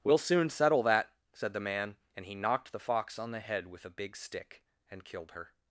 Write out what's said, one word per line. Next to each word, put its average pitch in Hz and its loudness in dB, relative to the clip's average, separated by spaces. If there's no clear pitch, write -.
"We'll 151 6
soon 170 4
settle 151 4
that," 110 4
said 107 -4
the 104 -4
man, 101 -4
and 95 -12
he 98 -10
knocked 107 -2
the 107 -10
fox 113 -2
on 117 -8
the 113 -6
head 101 -4
with 90 -16
a 95 -10
big 101 -10
stick, - -12
and 95 -16
killed 85 -12
her. 85 -14